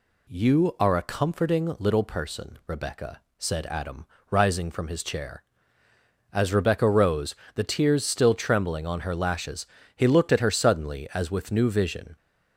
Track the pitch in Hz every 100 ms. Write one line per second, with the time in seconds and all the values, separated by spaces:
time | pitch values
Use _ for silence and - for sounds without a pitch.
0 | _ _ _ 87 117 147 175 - 101 87
1 | - - 156 - 160 165 165 - 101 110
2 | 107 95 76 - - - - 78 71 -
3 | 64 - _ _ - 85 - 78 71 65
4 | - _ _ 98 101 87 85 - 82 85
5 | - 78 71 - _ _ _ _ _ _
6 | _ _ _ 101 98 101 95 107 113 104
7 | 98 76 73 - - - 104 - 147 147
8 | - - 120 110 - 110 90 80 82 85
9 | 92 85 90 85 - 69 - - _ -
10 | 127 135 - - 117 - 123 87 76 71
11 | 71 92 85 95 - 107 120 104 87 -
12 | - 80 _ _ _